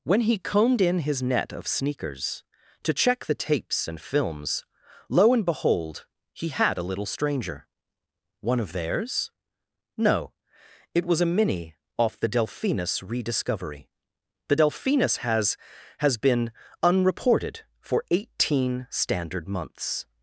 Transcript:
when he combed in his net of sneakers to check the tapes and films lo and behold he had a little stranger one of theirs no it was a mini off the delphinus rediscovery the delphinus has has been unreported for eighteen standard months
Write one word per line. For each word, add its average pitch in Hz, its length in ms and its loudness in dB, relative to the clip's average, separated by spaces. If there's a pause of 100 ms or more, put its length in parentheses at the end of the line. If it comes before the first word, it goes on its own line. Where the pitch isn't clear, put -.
when 196 180 2
he 220 180 2
combed 226 420 2
in 180 180 2
his 139 220 -2
net 127 320 0
of - 140 -8
sneakers - 760 -4 (380)
to 160 120 0
check - 320 0
the - 100 0
tapes - 520 -2
and 82 140 -8
films 80 640 -2 (440)
lo 190 220 6
and 233 140 2
behold 101 640 0 (260)
he - 140 -6
had 160 320 0
a - 40 -4
little 190 220 -2
stranger 110 640 -4 (720)
one 120 200 0
of 95 120 -4
theirs 92 580 -4 (680)
no 113 360 0 (600)
it 170 100 2
was 170 160 2
a 170 60 4
mini 139 480 0 (240)
off 117 200 0
the 113 100 0
delphinus 110 800 -2
rediscovery 107 840 -6 (580)
the 139 100 2
delphinus 156 600 2
has 113 400 0 (400)
has 135 200 2
been 120 360 2 (280)
unreported 180 840 2 (160)
for - 320 0
eighteen 127 800 0
standard 87 580 -4
months - 580 -6 (160)